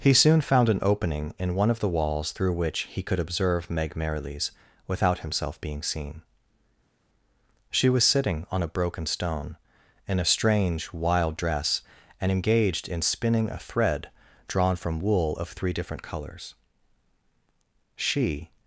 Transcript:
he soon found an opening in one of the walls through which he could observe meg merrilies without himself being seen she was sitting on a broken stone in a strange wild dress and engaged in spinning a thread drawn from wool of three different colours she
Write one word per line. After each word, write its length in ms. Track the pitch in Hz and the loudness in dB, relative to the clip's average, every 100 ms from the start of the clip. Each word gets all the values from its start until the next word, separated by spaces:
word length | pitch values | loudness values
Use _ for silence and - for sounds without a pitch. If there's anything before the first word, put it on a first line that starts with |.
he 140 | 139 | 6
soon 260 | 131 151 160 | 6 6 4
found 260 | - 135 117 | 4 4 4
an 120 | 98 | 4
opening 540 | 98 104 87 76 76 - | 2 2 0 -2 -6 -4
in 160 | 90 | -2
one 160 | 90 107 | 2 2
of 100 | 113 | 2
the 140 | 101 | 0
walls 380 | 82 78 76 78 | 0 0 0 -4
through 220 | - 95 | -2 -2
which 340 | 85 82 - - | 0 -2 -2 -6
he 140 | - | -8
could 160 | - 87 | -2 -2
observe 500 | 82 - 92 87 82 | -2 0 0 0 -2
meg 260 | 82 80 | -2 -2
merrilies 540 | 80 80 76 71 71 - _ _ _ - | -2 -2 -4 -6 -6 -8 _ _ _ -8
without 320 | 92 95 87 | 0 2 2
himself 420 | 78 - 73 - | -4 -4 -4 -6
being 220 | 78 73 | -8 -6
seen 400 | - 80 71 76 _ _ _ _ _ _ _ _ _ _ _ _ _ _ _ | -6 -6 -8 -12 _ _ _ _ _ _ _ _ _ _ _ _ _ _ _
she 180 | - 131 | 0 2
was 160 | 127 | 4
sitting 400 | - 139 123 80 - | 2 2 0 -2 -2
on 100 | 92 | -2
a 60 | 82 | -2
broken 400 | - 87 - 82 | 0 -2 -2 -6
stone 500 | - 87 76 76 80 _ _ _ _ - | -4 -4 -4 -6 -12 _ _ _ _ -4
in 120 | 92 | 0
a 60 | |
strange 680 | 87 - 110 107 92 80 - | 2 2 4 4 2 0 -6
wild 420 | 82 85 87 82 | -2 2 2 2
dress 460 | 80 85 76 73 - _ - _ - | 0 -2 0 -2 -4 _ -20 _ -4
and 100 | 95 | 0
engaged 580 | 95 101 113 104 87 - | 2 2 4 2 0 -6
in 120 | 85 | -2
spinning 480 | - - 113 113 110 | -2 0 0 2 0
a 80 | - | -6
thread 540 | - 117 107 76 - _ - - - | -4 0 2 0 -6 _ -20 -20 -4
drawn 280 | 95 92 | 2 2
from 260 | 92 85 80 | 2 -2 -2
wool 320 | 98 101 78 - | 2 2 2 -2
of 120 | 85 | -6
three 240 | - 92 | -4 -4
different 300 | 90 82 80 | -2 -6 -8
colours 540 | - 82 71 85 - - _ _ _ _ _ _ _ _ _ _ _ _ _ - | -8 -8 -8 -12 -16 -20 _ _ _ _ _ _ _ _ _ _ _ _ _ -8
she 540 | - 147 110 73 85 _ | -4 0 0 -2 -8 _